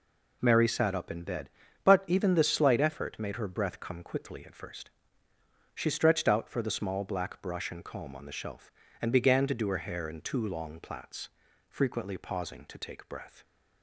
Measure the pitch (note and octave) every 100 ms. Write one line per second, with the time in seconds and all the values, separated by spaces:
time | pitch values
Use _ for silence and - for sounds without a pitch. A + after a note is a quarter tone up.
0 | _ _ _ _ B2 A2+ A#2 - G#2+ F#2
1 | - E2+ E2+ E2+ C#2 _ - _ - F#3+
2 | F#3+ F#3 F#3+ F3 D3 - C#3+ A#2+ D3+ -
3 | D2+ - G#2 G2+ G2+ F2+ G2 - - E2+
4 | - - - C#2+ C#2+ - - - - _
5 | _ _ _ _ _ _ _ - D3+ -
6 | D#3+ D#3+ - G#2+ - B2 G#2+ - G2 F#2+
7 | G2+ F#2+ F#2 - F#2 F2 - F2 - G#2
8 | D2+ C#2 C#2+ - E2 B1 - _ _ _
9 | A#2 B2+ C3 C3 C3+ A#2+ G#2 F#2 - F2
10 | D#2+ D#2 - B2 G#2+ E2 D#2+ D#2+ - C2
11 | - - - _ _ _ _ - C3+ -
12 | G2 F#2+ - F#2 E2+ B1+ D2 - - -
13 | - C#2 - - _ _ _ _